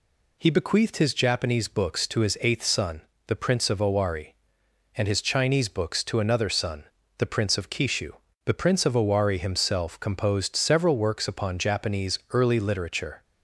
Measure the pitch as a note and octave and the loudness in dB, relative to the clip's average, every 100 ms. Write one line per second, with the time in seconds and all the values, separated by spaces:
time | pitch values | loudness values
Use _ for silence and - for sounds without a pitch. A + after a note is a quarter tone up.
0 | _ _ _ _ E3 D3 - G#3 A3 - | _ _ _ _ 2 2 2 2 2 2
1 | D3 - B2 B2 B2 A#2+ G#2+ - F2+ - | 0 2 2 2 2 0 0 -2 -2 -2
2 | - A#2 G#2+ - A#2+ A#2 - - F#2 D#2 | -2 0 0 2 0 0 0 -2 -2 -6
3 | _ _ - G#2+ - B2 - G2+ G#2 G2 | _ _ -6 -4 0 0 0 0 2 2
4 | F#2 D#2+ D2+ _ _ _ _ _ _ - | 0 -4 -8 _ _ _ _ _ _ -4
5 | G#2 G2+ - C3+ C3 C#3 A2+ - E2 - | -2 0 0 0 2 2 0 -4 -4 -4
6 | - A2+ G#2 A#2 G2+ - F2+ D2+ - _ | -2 0 2 2 0 -2 -4 -8 -14 _
7 | _ - A#2+ - G2+ - - - C3+ - | _ -6 -2 0 0 -2 -4 -4 -2 -2
8 | C#2+ - _ _ - - E3+ F#3+ D3 A#2+ | -6 -14 _ _ -4 0 2 2 2 2
9 | G#2 G2+ G#2 F#2+ F#2+ F#2 - F#2+ E2+ - | 2 2 2 0 -2 -2 -2 -2 -4 -6
10 | G#2+ F#2 G#2 G2+ F#2+ - - D#3+ F3 B2+ | -6 0 0 0 -2 -4 0 2 2 2
11 | G#2+ G#2+ - - G2 F2+ G#2 G#2 G#2+ G2 | 0 0 -6 -4 -4 -2 -2 -2 -2 -2
12 | F#2+ - _ B2 B2 A#2 G2+ G2 E2+ - | -4 -6 _ 0 2 2 0 -2 -4 -6
13 | D#2 - _ _ | -8 -12 _ _